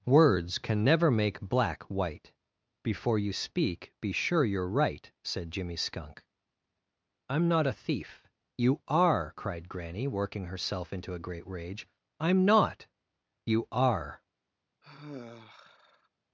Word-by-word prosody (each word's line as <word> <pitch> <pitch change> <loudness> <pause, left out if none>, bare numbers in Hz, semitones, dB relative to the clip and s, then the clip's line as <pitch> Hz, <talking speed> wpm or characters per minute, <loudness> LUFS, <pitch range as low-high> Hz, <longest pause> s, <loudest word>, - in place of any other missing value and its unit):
"Words 125 - +6
can 105 -1 -1
never 160 +4 +6
make 105 -4 +1
black 115 +4 0
white; 95 -5 -5 0.5
Before 115 -3 0
you 100 -1 -2
speak - - -3
be 105 - -2
sure 165 - +2
you're 100 -6 -1
right," - - 0
said 85 -2 -5
Jimmy 90 -1 -5
Skunk. - - -5 1.0
"I'm 160 +6 +2
not 165 -3 +3
a 135 - +1
thief." - - -6 0.3
"You 125 +4 +3
are!" 155 - +3
cried 85 0 -7
Granny 90 +9 -6
working 100 -4 -4
herself 90 0 -5
into 90 0 -8
a 90 - -6
great 85 0 -9
rage. 95 +2 -9 0.3
"I'm 185 +4 +4
not!" 215 +1 +4 0.6
"You 110 0 +1
are!" 110 - +1
105 Hz, 125 wpm, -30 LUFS, 90-135 Hz, 1.0 s, Words